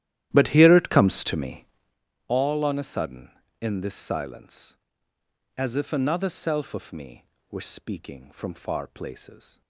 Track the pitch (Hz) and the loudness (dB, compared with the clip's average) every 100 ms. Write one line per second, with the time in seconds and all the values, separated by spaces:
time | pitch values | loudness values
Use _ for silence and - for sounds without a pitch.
0 | _ _ _ 139 127 151 165 175 - - | _ _ _ 4 6 8 10 8 6 4
1 | 95 - - 82 65 - _ _ _ _ | 6 2 0 -4 -6 -10 _ _ _ _
2 | _ _ _ 127 139 151 147 143 143 - | _ _ _ 0 0 0 0 -2 -4 -4
3 | 78 64 64 _ _ _ 113 98 98 - | -4 -8 -18 _ _ _ -4 -2 -4 -6
4 | - 78 71 58 55 - - - _ _ | -4 -4 -6 -10 -16 -18 -18 -20 _ _
5 | _ _ _ _ _ - 131 127 143 143 | _ _ _ _ _ -6 -2 -2 -2 -2
6 | 135 170 185 - 160 151 143 98 - 82 | 0 -2 -4 -4 -2 -2 -4 -10 -10 -14
7 | 67 60 _ _ _ 95 - - - 92 | -14 -18 _ _ _ -10 -10 -10 -8 -8
8 | - 69 69 - 95 85 - 78 71 - | -10 -16 -18 -10 -10 -8 -6 -6 -8 -10
9 | 78 65 - 107 - - | -10 -10 -16 -18 -20 -20